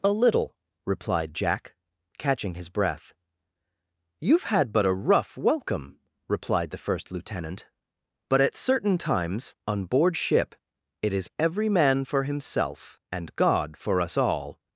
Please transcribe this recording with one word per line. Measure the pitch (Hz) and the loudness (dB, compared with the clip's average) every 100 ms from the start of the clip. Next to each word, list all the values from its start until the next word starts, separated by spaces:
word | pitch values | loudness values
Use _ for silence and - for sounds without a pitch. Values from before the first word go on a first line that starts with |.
"A | 202 | 2
little," | 208 240 113 76 _ _ _ | 4 4 4 -2 _ _ _
replied | - 95 - 87 80 | -4 -4 0 0 -2
Jack, | 78 90 95 - _ _ _ _ - | -2 -2 -2 -6 _ _ _ _ -6
catching | 147 131 98 | -2 -2 -4
his | 85 82 | -6 -6
breath. | 104 95 73 - _ _ _ _ _ _ _ _ _ _ _ | 0 0 0 -14 _ _ _ _ _ _ _ _ _ _ _
"You've | 165 339 - | 2 2 2
had | 202 123 | 0 2
but | 107 | 2
a | 95 | 2
rough | 95 127 185 - - | 2 2 2 0 -2
welcome," | 175 302 - 90 71 - _ _ - | 0 0 -2 -4 -6 -18 _ _ -4
replied | 101 - 95 85 | -4 0 -2 0
the | 92 | -6
first | - 87 - | -4 -4 -4
lieutenant, | 90 - 95 80 92 - _ _ _ _ _ _ | -10 -6 -8 -6 -10 -14 _ _ _ _ _ _
"but | 135 | 2
at | 135 | 2
certain | - - 262 208 180 | 0 -2 0 2 0
times, | 156 104 85 101 - - - | 0 0 0 -4 -8 -10 -4
on | 104 | -4
board | 92 131 175 165 | 0 2 2 0
ship, | - 143 76 - _ _ _ _ | 0 0 0 -8 _ _ _ _
it | 107 | -2
is | 98 - - | -2 -4 -2
every | 165 180 220 | -2 0 0
man | 196 143 135 | 4 4 2
for | 135 139 | 0 -2
himself, | 135 143 - 127 73 73 - - _ | -2 -4 -4 -2 -2 -6 -18 -20 _
and | 90 82 | -8 -8
God | - 180 101 78 78 | 0 2 2 -2 -6
for | - 92 | 0 0
us | 87 - | 2 0
all. | 117 78 71 - _ | 0 0 -4 -14 _